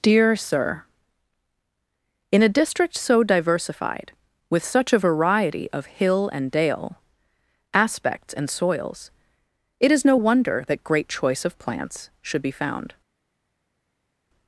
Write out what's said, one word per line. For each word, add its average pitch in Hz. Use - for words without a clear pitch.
Dear 220
Sir, -
In 202
a 220
district 311
so 233
diversified 170
with 170
such -
a 226
variety 180
of -
hill 196
and 135
dale, 156
aspects, -
and 143
soils, -
it 277
is 285
no 269
wonder 226
that 147
great 156
choice -
of -
plants -
should -
be 135
found. -